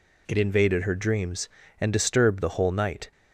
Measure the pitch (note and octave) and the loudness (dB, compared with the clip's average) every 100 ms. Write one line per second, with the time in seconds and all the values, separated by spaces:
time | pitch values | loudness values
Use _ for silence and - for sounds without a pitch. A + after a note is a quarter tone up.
0 | _ _ - G#2 G2+ G2+ G2+ F#2 G2 F#2 | _ _ -6 -2 0 2 4 2 -2 -2
1 | G#2+ A2 F2 F2 - _ - _ G#2+ G#2 | -2 -2 -4 -8 -12 _ -20 _ -2 0
2 | - B2+ A#2 G2 E2 - F#2 F#2+ G#2 - | 0 4 4 2 -4 0 0 0 -4 -6
3 | - _ _ | -16 _ _